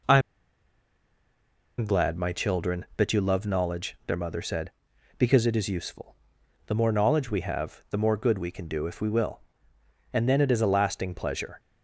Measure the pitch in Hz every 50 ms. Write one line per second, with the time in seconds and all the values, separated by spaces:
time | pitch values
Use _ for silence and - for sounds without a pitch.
0 | _ - 135 139 - _ _ _ _ _ _ _ _ _ _ _ _ _ _ _
1 | _ _ _ _ _ _ _ _ _ _ _ _ _ _ _ - 113 104 104 90
2 | 82 80 82 87 87 87 90 - - 107 92 90 85 90 90 90 - _ - -
3 | 104 - - 104 95 98 95 95 101 104 98 92 92 87 87 87 - - - _
4 | _ - 98 90 87 85 - 85 85 - 98 82 82 - _ _ _ _ _ _
5 | _ _ _ _ 127 120 - 123 110 120 113 113 101 - 95 85 - - - -
6 | - - _ _ _ _ _ _ _ _ _ _ _ - 107 110 113 113 110 104
7 | 101 117 156 156 - - 107 95 82 - 71 69 78 - - - _ _ - 101
8 | 107 110 110 107 - 120 110 101 90 85 - - 87 76 78 76 76 85 - -
9 | 107 110 107 117 107 71 - - - _ _ _ _ _ _ _ _ _ _ _
10 | _ _ - 113 117 127 135 143 147 131 123 110 113 101 95 98 101 98 - -
11 | - 90 87 - - 76 69 - - - - - _ _ _ _